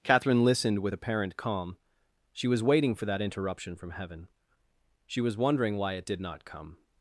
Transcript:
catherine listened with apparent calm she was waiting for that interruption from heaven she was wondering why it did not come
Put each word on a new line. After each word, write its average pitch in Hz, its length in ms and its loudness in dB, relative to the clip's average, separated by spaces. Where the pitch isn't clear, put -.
catherine 127 400 6
listened 120 360 4
with 98 160 -2
apparent 101 420 -4
calm 95 420 -4
she - 140 -4
was 123 160 2
waiting 139 320 4
for 107 100 -6
that 98 160 -2
interruption 95 540 -6
from 87 160 -12
heaven 87 380 -12
she - 140 -4
was 117 160 -2
wondering 120 400 0
why 98 180 -2
it 92 120 -10
did 95 160 -4
not 85 240 -10
come 78 320 -14